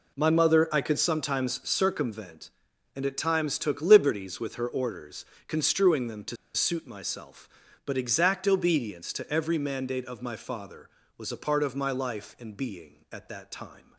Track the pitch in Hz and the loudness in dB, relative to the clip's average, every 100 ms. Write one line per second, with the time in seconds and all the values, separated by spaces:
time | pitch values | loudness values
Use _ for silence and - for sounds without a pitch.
0 | _ - 156 165 165 160 165 151 139 147 | _ 0 4 6 6 6 4 0 0 0
1 | - 156 143 135 127 - - - 190 190 | 2 -2 -2 -2 -2 -6 -6 0 0 0
2 | 127 107 92 82 - _ _ _ _ 139 | -4 -4 -14 -16 -20 _ _ _ _ -6
3 | 135 131 165 160 156 - 156 139 165 208 | -6 -4 -2 0 -2 -2 -2 -2 10 10
4 | 143 104 95 - 113 - 120 139 127 90 | 10 0 -6 -6 -6 -4 -4 -2 -2 -4
5 | 73 73 - - - 160 139 - 196 151 | -12 -16 -18 -20 -6 -2 0 4 4 4
6 | 120 107 104 120 _ - - 170 135 101 | -2 -8 -10 -12 _ -4 -2 -4 -6 -10
7 | 95 - 71 - - _ _ _ - 131 | -10 -10 -12 -20 -20 _ _ _ -4 -4
8 | 123 - 180 190 196 190 175 160 113 87 | 0 2 2 2 2 4 4 2 0 -8
9 | - - 127 156 147 165 143 135 127 131 | -10 -10 -2 -2 0 -2 -2 -4 -4 -4
10 | 123 117 123 117 - 113 98 82 - _ | -6 -8 -8 -8 -8 -8 -8 -16 -20 _
11 | _ - 110 120 - 147 143 131 135 131 | _ -12 -10 -6 -2 0 0 -2 -2 -2
12 | 127 110 - - 117 98 131 90 78 _ | -4 -6 -10 -14 -14 -6 -6 -6 -14 _
13 | _ 107 - 101 95 - 98 78 67 | _ -16 -12 -14 -12 -14 -14 -14 -20